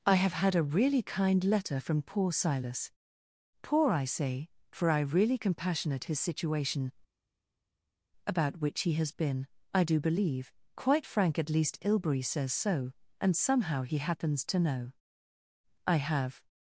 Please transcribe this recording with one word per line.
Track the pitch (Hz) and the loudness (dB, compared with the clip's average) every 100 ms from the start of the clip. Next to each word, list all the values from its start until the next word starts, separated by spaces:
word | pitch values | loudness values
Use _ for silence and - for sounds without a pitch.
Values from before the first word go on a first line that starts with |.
I | - | 4
have | 190 185 | 4 4
had | 165 190 | 2 2
a | 180 | 2
really | 147 156 269 277 | 2 2 2 2
kind | - - 190 190 | -2 0 2 2
letter | 190 208 - 135 | 2 0 0 -4
from | - 151 | 0 -2
poor | - 208 185 | 0 -2 0
Silas | - 170 135 120 123 - _ _ _ _ _ _ _ | 0 -2 -2 -4 -8 -10 _ _ _ _ _ _ _
poor | - 302 302 | -2 2 2
I | 160 | 2
say, | 135 - 139 127 160 - _ | 0 -2 -2 -4 -8 -16 _
for | - 170 | -2 2
I | 151 | 2
really | 143 165 220 254 | 2 2 2 2
compassionate | 202 175 175 165 160 135 | 0 0 -2 -2 -2 -4
his | - 151 | -4 -4
situation, | - 156 160 151 139 143 131 - - _ _ _ _ _ _ _ _ _ _ _ - | -2 -4 -2 -2 -2 -4 -4 -8 -20 _ _ _ _ _ _ _ _ _ _ _ -4
about | 175 147 156 | 0 0 0
which | 147 - | -4 -2
he | 175 | -2
has | 156 160 | 0 -2
been, | - 151 131 135 - _ | -2 -2 -2 -6 -14 _
I | 185 | 0
do | 165 156 | 2 2
believe, | 160 170 190 131 131 _ - - | 2 0 0 -2 -6 _ -20 -6
quite | - 302 | 0 0
frank | - - 180 156 | 2 0 2 0
at | 151 | 0
least | 156 147 - | 0 0 -2
Ilbury | 202 214 170 135 | 0 0 0 -2
says | 127 147 135 | -2 -4 -4
so, | - 214 160 127 - - _ | -2 -2 -2 -2 -8 -20 _
and | 190 170 | 0 0
somehow | - 262 165 139 | 0 0 0 -2
he | 127 151 | -2 -2
happens | 143 165 156 143 - | -2 -2 -2 -2 -2
to | 180 | 0
know. | 165 131 120 - _ _ _ _ _ _ _ _ - | 0 0 -6 -12 _ _ _ _ _ _ _ _ 0
I | 160 | 0
have | 143 151 131 - _ _ | 2 0 -2 -8 _ _